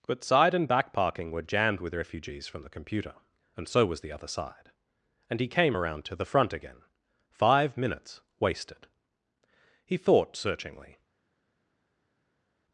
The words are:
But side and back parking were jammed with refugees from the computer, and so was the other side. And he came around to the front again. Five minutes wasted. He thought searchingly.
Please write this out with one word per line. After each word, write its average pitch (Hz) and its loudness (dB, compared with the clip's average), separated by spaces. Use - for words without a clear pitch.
But - -6
side 156 6
and 175 0
back 123 2
parking 85 0
were 82 -4
jammed 104 0
with 85 -6
refugees - -8
from 78 -14
the - -18
computer, 92 -8
and - -10
so 120 4
was 85 -4
the 76 -12
other 71 -12
side. - -10
And 117 -4
he 123 0
came 143 2
around 80 -4
to 95 -10
the 85 -6
front 127 2
again. - -14
Five 135 2
minutes - -6
wasted. - -2
He 180 -2
thought 135 4
searchingly. 73 -6